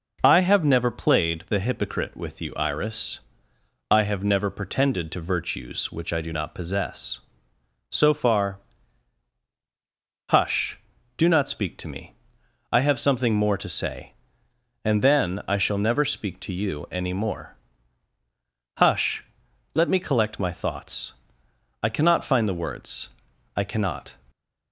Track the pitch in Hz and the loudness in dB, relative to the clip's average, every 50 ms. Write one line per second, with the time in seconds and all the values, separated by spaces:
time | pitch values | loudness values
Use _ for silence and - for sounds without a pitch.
0 | _ _ _ _ - 135 156 180 185 175 202 196 160 147 135 123 117 123 - - | _ _ _ _ 4 4 6 6 6 4 2 4 4 4 4 4 2 0 -4 0
1 | - 151 139 104 85 82 82 80 - _ 107 98 95 123 107 - 104 - - - | 2 2 4 4 2 0 -2 -4 -4 _ -2 0 0 -2 -2 -2 -4 -4 -2 -4
2 | 76 - - - 85 80 - - 82 73 - - 78 76 73 76 90 113 110 - | -4 -4 -6 -8 -8 -8 -6 -8 -8 -6 -4 -2 -2 -2 -2 -2 -4 -4 -4 -6
3 | - - - - _ _ _ _ _ _ _ _ _ _ _ _ _ _ 107 107 | -6 -6 -8 -10 _ _ _ _ _ _ _ _ _ _ _ _ _ _ 2 4
4 | 107 101 104 92 98 101 101 98 101 98 - - 101 - - - 139 143 110 92 | 4 2 -2 0 2 2 2 2 2 -2 -4 -6 -8 -4 0 0 0 2 2 -2
5 | 82 78 - 90 82 87 92 87 78 - - - 62 62 - - - - - 85 | -4 -4 -6 -8 -2 -2 -2 -2 -2 -4 -8 -8 -8 -8 -6 -6 -6 -6 -6 -8
6 | 82 - 87 82 80 82 82 78 76 73 _ - 85 85 95 101 90 - - - | -4 -4 -4 -4 -2 -2 -4 -4 -4 -6 _ -8 -4 -2 -2 -2 -2 -2 -4 -6
7 | - - - - _ _ _ _ _ _ _ _ _ _ _ _ _ _ - - | -6 -6 -8 -10 _ _ _ _ _ _ _ _ _ _ _ _ _ _ 0 2
8 | 156 151 147 - - 120 113 104 101 98 98 - _ _ _ _ _ _ _ _ | 4 4 2 2 2 2 4 4 2 0 -4 -8 _ _ _ _ _ _ _ _
9 | _ _ _ _ _ _ _ _ _ _ _ _ _ _ _ _ _ _ _ _ | _ _ _ _ _ _ _ _ _ _ _ _ _ _ _ _ _ _ _ _
10 | _ _ _ _ _ - - 139 90 - - - - - - - _ _ _ _ | _ _ _ _ _ 2 2 2 2 2 -2 -4 -4 -6 -8 -14 _ _ _ _
11 | _ _ _ - 156 175 170 151 135 - - - 104 87 - - - 80 69 - | _ _ _ 2 2 4 4 4 2 0 -2 -4 -4 -4 -4 -8 -10 -8 -10 -10
12 | - - _ _ _ _ _ _ _ _ _ _ _ _ - 123 135 147 139 - | -12 -14 _ _ _ _ _ _ _ _ _ _ _ _ 0 2 2 2 2 2
13 | - 143 135 117 127 117 107 104 104 104 101 95 - 90 - - - 76 65 65 | 2 2 2 2 2 2 2 2 2 2 0 -2 -2 -6 -4 -2 -4 -4 -4 -6
14 | - - _ _ _ _ _ _ _ _ _ _ _ _ _ _ _ 110 107 107 | -12 -16 _ _ _ _ _ _ _ _ _ _ _ _ _ _ _ 0 2 4
15 | 101 135 147 143 107 87 90 98 - - 101 101 - - 104 101 101 110 120 139 | 4 4 4 4 2 0 -2 -4 -2 -2 -2 -2 0 -2 0 0 0 0 2 0
16 | 147 - - - - 98 - - - - 90 90 101 98 78 73 - - - 90 | 0 -2 -4 -4 -6 -6 -6 -6 -8 -6 -4 -2 -2 -2 -4 -6 -8 -6 -6 -4
17 | 90 90 90 95 110 107 80 - 76 - - _ _ _ _ _ _ _ _ _ | -2 -2 -2 -2 -2 -2 -4 -6 -10 -16 -18 _ _ _ _ _ _ _ _ _
18 | _ _ _ _ _ _ _ _ _ _ _ _ _ _ _ - 180 160 113 - | _ _ _ _ _ _ _ _ _ _ _ _ _ _ _ 2 2 2 4 0
19 | - - - - - _ _ _ _ _ _ _ _ _ _ 151 170 143 190 180 | -4 -6 -6 -8 -12 _ _ _ _ _ _ _ _ _ _ 0 2 2 2 -2
20 | 185 - 143 117 107 107 - - 98 90 87 - - 87 73 69 - - - - | 0 2 2 2 2 0 0 -2 -2 -2 -2 -2 -4 -4 -4 -4 -10 -8 -6 -6
21 | - - - _ _ _ _ _ _ _ _ _ _ _ _ _ - 113 - - | -6 -8 -12 _ _ _ _ _ _ _ _ _ _ _ _ _ -4 -2 0 2
22 | 151 170 170 - - - 139 120 110 104 92 87 85 73 62 52 - - - - | 4 4 4 2 2 2 2 2 2 0 0 -2 -4 -4 -6 -8 -8 -6 -6 -6
23 | - - - _ _ _ _ _ _ _ _ 104 101 - - 110 101 92 71 69 | -8 -10 -16 _ _ _ _ _ _ _ _ -4 -4 -2 -2 -2 -2 -2 -2 -6
24 | - - - _ _ _ _ _ _ _ _ _ _ _ | -12 -16 -20 _ _ _ _ _ _ _ _ _ _ _